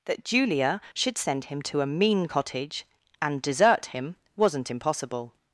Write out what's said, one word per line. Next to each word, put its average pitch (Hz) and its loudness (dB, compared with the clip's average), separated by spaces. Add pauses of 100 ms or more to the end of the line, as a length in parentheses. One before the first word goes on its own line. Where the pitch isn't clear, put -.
That - -6
Julia 185 2 (120)
should - -2
send 139 -2
him 143 -8
to - -2
a 139 0
mean 185 2
cottage, 139 -4 (360)
and 143 0
desert 160 4
him, 135 -8 (180)
wasn't 147 2
impossible. 123 -4 (200)